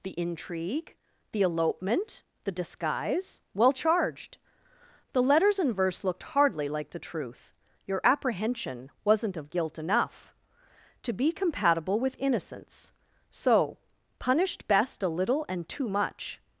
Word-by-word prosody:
The 190 -2 -7
intrigue, 175 - -4 0.4
the 210 - -1
elopement, 185 - 0 0.2
the 200 - -2
disguise, 185 - -2
well 235 +6 +6
charged! 325 +6 0 0.8
The 255 - +4
letters 325 +10 +5
and 270 - +2
verse 190 -1 +1
looked 185 -1 -2
hardly 275 - +2
like 150 -1 -4
the 170 - -8
truth. 145 -9 -8 0.3
Your 195 -1 -2
apprehension 225 - +1
wasn't 215 -3 +3
of 150 -2 -8
guilt 165 -2 -2
enough 190 +10 -1 0.7
To 235 - -1
be 275 +8 +2
compatible 200 - +2
with 265 +1 -1
innocence, 270 -3 -2 0.4
So, - - +3 0.4
punished 330 +9 +1
best 205 +1 +3
a - - +3
little 190 - 0
and 175 -3 -4
too 270 -4 -3
much. 205 0 -2
205 Hz, 130 wpm, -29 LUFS, 170-265 Hz, 0.8 s, well